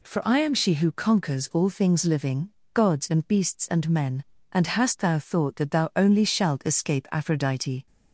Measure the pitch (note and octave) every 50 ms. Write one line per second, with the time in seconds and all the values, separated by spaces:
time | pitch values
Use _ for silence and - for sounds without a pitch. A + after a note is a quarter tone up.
0 | _ - - G#3+ - - A#3+ C#4+ D#4 D#4 C4+ - - G3 E3 C#3+ E3+ E3 - -
1 | - G#3+ A3+ G3+ - - C#3 C3+ C3+ - - E3 F3+ G3 - - G3+ F3+ F3 D#3+
2 | - E3+ D#3+ C#3+ D3 C3+ C3 C3+ E3+ G3+ _ _ _ _ _ - A3 G3 D#3 C#3
3 | - - E3 D#3+ D#3 _ G#3 G3+ F3+ - - - - - - E3 D#3+ D#3+ E3 D#3
4 | C#3+ C3 B2+ C3+ C#3+ - - - - _ - F#3 E3 - - G#3+ B3 B3 - -
5 | - F3 E3 D3+ - - - F3 D3+ C#3 - - D3+ D3 - D#3+ D#3+ - _ F3+
6 | F#3+ G3+ G#3 G#3 G#3+ - - - G#3 E3 C#3 C3 - - D3 - - - D3+ C3+
7 | - - - D#3 D3+ - D#3+ C#3 C#3+ C3+ C3 B2+ - C#3 C3 C3 - _ _ _
8 | _ _